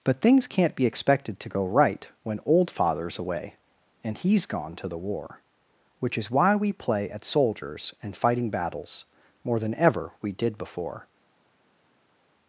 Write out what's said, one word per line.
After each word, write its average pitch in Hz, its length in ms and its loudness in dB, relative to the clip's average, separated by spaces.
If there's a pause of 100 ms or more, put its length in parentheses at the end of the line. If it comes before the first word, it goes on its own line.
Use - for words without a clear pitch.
But 131 160 2
things 254 280 6
can't - 280 2
be 131 100 2
expected 117 540 0
to - 100 -10
go 98 160 -2
right 104 440 2 (140)
when 107 220 -4
Old 170 260 4
Father's 85 480 -2
away, 87 360 -6 (480)
and 110 140 -6
he's 196 280 2
gone 80 300 -6
to 92 120 -8
the 85 100 -6
war; 85 440 -8 (580)
Which 123 180 -2
is 110 140 -6
why 170 240 4
we 196 180 -2
play 104 360 -2
at 107 140 -10
soldiers 101 760 -2
and 98 140 -10
fighting 120 340 0
battles 87 560 -6 (380)
more 120 160 -2
than 110 160 -4
ever 98 460 2
we 104 100 -4
did 107 260 -2
before. 87 500 -8 (1400)